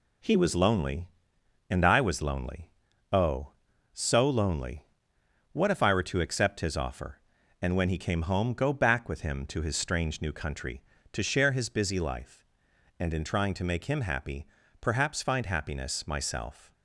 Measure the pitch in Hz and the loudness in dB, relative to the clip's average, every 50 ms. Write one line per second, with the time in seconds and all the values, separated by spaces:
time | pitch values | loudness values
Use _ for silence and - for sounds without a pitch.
0 | _ _ _ _ - - 226 185 175 - - 87 90 104 117 98 71 67 67 82 | _ _ _ _ 2 4 4 6 6 4 4 4 4 6 4 4 0 -2 -2 -4
1 | 87 - _ _ _ _ _ _ _ _ _ _ _ _ 92 90 85 87 104 135 | -8 -10 _ _ _ _ _ _ _ _ _ _ _ _ 2 4 6 6 6 6
2 | 135 95 - - 78 71 67 67 64 - - - 82 _ _ _ _ _ _ _ | 4 2 0 -2 -2 -2 -2 -4 -6 -8 -10 -12 -16 _ _ _ _ _ _ _
3 | _ _ - 98 87 80 69 65 71 - _ _ _ _ _ _ _ _ _ - | _ _ 2 4 4 4 2 -2 -6 -10 _ _ _ _ _ _ _ _ _ -6
4 | - - - 117 127 147 135 117 101 98 85 71 64 64 65 76 _ _ _ _ | -2 4 4 4 4 4 4 2 2 2 0 -2 -4 -6 -10 -12 _ _ _ _
5 | _ _ _ _ _ _ _ _ _ _ _ 139 180 208 190 - 120 104 98 92 | _ _ _ _ _ _ _ _ _ _ _ -2 0 0 2 2 4 4 4 2
6 | 87 - - 90 82 - - - 104 101 - - - 80 71 78 65 62 - - | 0 0 0 -2 0 0 0 0 0 0 0 -2 -4 -4 -2 -2 -4 -4 -6 -10
7 | - - - _ _ _ _ _ _ _ _ _ - 90 90 92 92 90 92 87 | -12 -14 -14 _ _ _ _ _ _ _ _ _ -2 0 2 2 2 2 0 -2
8 | - - 87 82 82 85 95 95 110 123 117 - 131 139 147 127 131 117 117 120 | -2 -2 -2 0 0 0 0 0 0 0 0 0 0 -2 2 2 4 4 4 2
9 | - - 80 - - 78 69 67 67 - - 80 78 78 71 - - - 90 85 | 0 -8 -8 -6 -4 -4 -4 -4 -6 -6 -6 -4 -4 -2 -4 -4 -2 0 0 0
10 | 82 80 78 - 76 76 73 - - 78 73 - - 65 58 - _ _ _ _ | 0 0 -2 -4 -6 -6 -6 -4 -6 -6 -6 -6 -8 -10 -10 -10 _ _ _ _
11 | _ _ - - 101 - - 139 135 143 131 131 117 - _ 117 104 90 98 92 | _ _ -6 -4 -4 0 2 2 2 2 2 0 -4 -2 _ -2 -2 0 0 -2
12 | 82 71 64 60 65 - - - _ _ _ _ _ _ _ _ _ _ _ _ | -2 -2 -4 -6 -10 -14 -20 -20 _ _ _ _ _ _ _ _ _ _ _ _
13 | 90 82 80 80 78 - - 104 101 98 90 - 90 87 87 85 - - 143 156 | -2 -2 0 -2 -2 0 0 0 0 0 -2 -2 -2 -2 -2 -2 -2 -4 -4 -2
14 | 117 92 69 67 - 73 69 69 73 - _ _ _ _ _ _ - 127 110 131 | -2 -2 -4 -4 -4 -8 -10 -10 -10 -16 _ _ _ _ _ _ -4 -2 0 0
15 | 143 151 - - - - 131 131 113 92 95 76 71 - 73 67 65 - - - | -2 -2 -2 -4 -2 -2 -2 -2 -2 -2 -4 -4 -4 -6 -8 -6 -6 -6 -8 -8
16 | - - 73 76 - - - 62 57 - - - - - _ _ | -6 -6 -6 -4 -4 -4 -6 -6 -8 -10 -14 -18 -20 -20 _ _